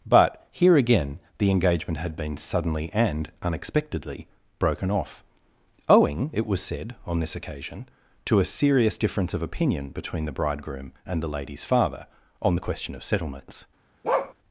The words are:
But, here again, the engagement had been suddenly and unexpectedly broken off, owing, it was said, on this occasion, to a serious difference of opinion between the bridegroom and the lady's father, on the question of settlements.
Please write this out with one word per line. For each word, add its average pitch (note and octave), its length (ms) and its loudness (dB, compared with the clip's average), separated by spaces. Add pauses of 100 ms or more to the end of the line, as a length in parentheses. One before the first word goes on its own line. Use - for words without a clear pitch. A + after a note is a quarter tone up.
But, G#2 460 6
here F3+ 240 6
again, G2 440 2 (180)
the G2+ 140 4
engagement F2 460 2
had D#2+ 180 -6
been D2+ 220 -6
suddenly D#2+ 560 -2
and E2+ 380 0 (100)
unexpectedly D#2+ 840 -4 (320)
broken E2+ 320 0
off, - 320 -4 (640)
owing, D3+ 460 4
it G#2+ 140 -2
was G2 140 0
said, E2 340 -6 (100)
on E2+ 140 -2
this D#2+ 160 -4
occasion, D#2+ 520 -10 (380)
to G#2+ 140 4
a F#2 60 4
serious C3 520 4
difference G2 360 0
of D#2+ 100 -2
opinion E2 460 -2
between D#2+ 360 -6
the D2+ 60 -4
bridegroom D2 600 -4 (120)
and F2 160 -2
the D#2+ 80 -4
lady's C#2+ 360 -8
father, D#2+ 420 0 (340)
on F#2 140 2
the F2+ 60 0
question - 340 -6
of C2 100 -12
settlements. D2+ 600 -6 (840)